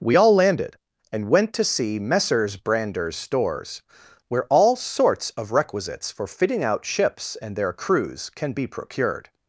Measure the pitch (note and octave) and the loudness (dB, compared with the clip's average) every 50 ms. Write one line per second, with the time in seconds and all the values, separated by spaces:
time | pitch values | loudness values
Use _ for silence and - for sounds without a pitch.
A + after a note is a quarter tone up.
0 | - A2+ C3 F3 G#3+ A3+ G#3 F#3+ F#3 G3 F3+ B2+ - - - _ _ _ _ _ | 2 4 4 6 8 8 6 6 6 4 2 0 -4 -8 -8 _ _ _ _ _
1 | _ _ - G#2+ G#2 G#2 C#3 F#3+ G#3+ A3 - - - - - - B2 G#2+ G#2+ G#2+ | _ _ -6 -6 0 4 4 4 4 0 -2 -4 -2 -2 -2 -2 -2 -2 -2 -4
2 | G2+ A2+ D#3+ G3+ - - C#3 A#2 G#2+ G2+ G2+ F#2+ _ A2 A2 A2+ A2 G#2 F2+ F2+ | -2 0 0 0 0 0 0 0 0 -2 -4 -6 _ 0 0 0 0 -2 -4 -4
3 | E2+ E2 D#2+ - - - - C3 A2+ F2 D2+ - - - - - _ _ _ _ | -6 -6 -6 -10 -8 -4 -2 -2 0 -2 -4 -6 -10 -12 -16 -16 _ _ _ _
4 | - - _ _ _ _ A#2+ B2 - _ C#3 D#3 G3 A#3 B3+ - - - - - | -20 -20 _ _ _ _ -4 -4 0 _ 4 6 6 6 4 0 -6 -8 0 2
5 | C4+ F3 G2+ - - - _ - A2 G2+ A2+ C#3 D#3 - - G#2 F#2 F2 - A#2+ | 4 4 4 0 -4 -10 _ -8 -8 0 0 0 0 0 -6 -8 -6 -6 -10 -10
6 | - - - - G#2+ - - - F#3 F#3+ C4 G#3+ C#3+ A2 G#2 - - - - - | -10 -14 -8 -8 -10 -10 -2 -2 0 0 0 -2 0 0 -2 -2 -4 -6 -2 0
7 | G3 - - - - - - - A#2 A2 G2+ G2+ G2+ F2+ F2 - - - F#3+ D3 | 0 0 -2 -4 -12 -12 -10 -10 -10 -8 -4 -2 -4 -4 -4 -6 -2 0 0 0
8 | G2+ C#2+ B1+ C#2 - - _ - D#3 C#3+ A#2+ C#3+ C3 - - - - _ - - | 0 -4 -8 -12 -14 -14 _ -8 -8 -6 -4 -4 -6 -6 -8 -12 -12 _ -4 -2
9 | B2+ G#2+ C#2 A#1 - _ _ _ _ | -2 -2 -2 -6 -12 _ _ _ _